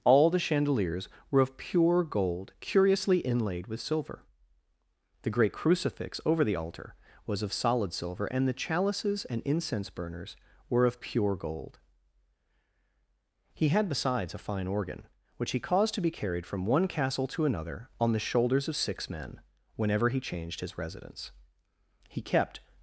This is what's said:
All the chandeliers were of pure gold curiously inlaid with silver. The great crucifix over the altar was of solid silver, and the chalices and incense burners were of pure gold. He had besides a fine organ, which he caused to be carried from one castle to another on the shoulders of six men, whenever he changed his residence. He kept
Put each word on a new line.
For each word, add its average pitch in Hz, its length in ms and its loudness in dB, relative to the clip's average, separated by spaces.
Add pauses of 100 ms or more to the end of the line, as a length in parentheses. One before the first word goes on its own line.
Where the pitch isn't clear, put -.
All 139 260 8
the 175 100 2
chandeliers 127 680 0 (200)
were 135 120 4
of 131 160 0
pure 175 460 2
gold 95 560 -2
curiously 190 600 2
inlaid 107 480 0
with 113 120 -6
silver. - 460 -4 (960)
The - 80 0
great 107 240 4
crucifix - 720 0
over 160 180 2
the 107 120 2
altar 82 400 -8 (320)
was 104 160 -2
of 98 100 -4
solid 120 400 0
silver, 90 340 -4
and 131 200 0
the 127 60 0
chalices 196 720 -2
and 113 200 -4
incense 139 460 -2
burners 85 480 -10 (320)
were 123 160 4
of 120 160 0
pure 101 340 0
gold. 80 440 -8 (1700)
He 156 160 2
had 196 200 2
besides 127 440 0
a 90 60 -8
fine 95 300 -2
organ, 101 380 -4 (300)
which 123 140 -4
he 127 80 0
caused 202 360 2
to 196 60 -2
be 170 100 0
carried 90 360 -2
from 95 180 -4
one 147 220 4
castle 135 420 -2
to 156 160 -2
another 85 440 -4 (100)
on 117 140 4
the 110 80 2
shoulders 127 480 2
of 151 80 -6
six - 320 -6
men, 73 320 -10 (340)
whenever 107 340 2
he 127 120 0
changed 85 400 -8
his 90 160 -8
residence. - 540 -10 (800)
He - 120 -6
kept - 400 0 (220)